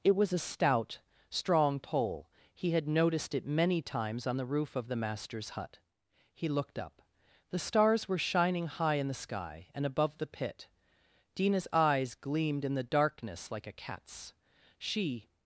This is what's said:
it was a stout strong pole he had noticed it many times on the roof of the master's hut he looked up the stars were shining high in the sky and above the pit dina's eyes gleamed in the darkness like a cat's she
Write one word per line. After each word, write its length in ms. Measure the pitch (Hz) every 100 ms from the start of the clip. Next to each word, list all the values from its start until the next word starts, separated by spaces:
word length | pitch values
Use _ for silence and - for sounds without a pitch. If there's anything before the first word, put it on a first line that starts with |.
it 120 | 196
was 180 | 190 202
a 60 | 175
stout 600 | - - 156 123 110 - _ _ _
strong 500 | - - 165 147 139
pole 480 | - 147 110 78 - _ _
he 160 | _ 180
had 160 | 165 147
noticed 480 | 156 165 160 -
it 100 | 139
many 380 | 135 151 175 175
times 420 | - 127 107 117
on 100 | 127
the 120 | 127 127
roof 280 | 147 151
of 120 | 127 117
the 80 |
master's 560 | 117 110 107 - 113 104
hut 260 | - 90 - _ _ _ _ _
he 160 | - 160
looked 300 | 143 139 -
up 240 | 85 _ _ _ _ _ _
the 80 | 180
stars 480 | - 220 214 226 -
were 100 | 180
shining 480 | - 180 180 180
high 300 | 165 - 160
in 120 | 147 139
the 60 |
sky 540 | 131 - 104 85 78 92
and 100 | 139
above 320 | 143 135 151 -
the 80 |
pit 440 | 151 - 123 - - _ _ _ _ _ _
dina's 320 | - 196 196 -
eyes 440 | 160 156 139 131
gleamed 500 | - 139 156 156 143
in 80 | 135
the 100 | 139
darkness 680 | 120 147 151 - 113 85 -
like 160 | 107 107
a 40 |
cat's 600 | - - 104 - - - _ _ _ _ _
she 480 | - 220 175 120 - _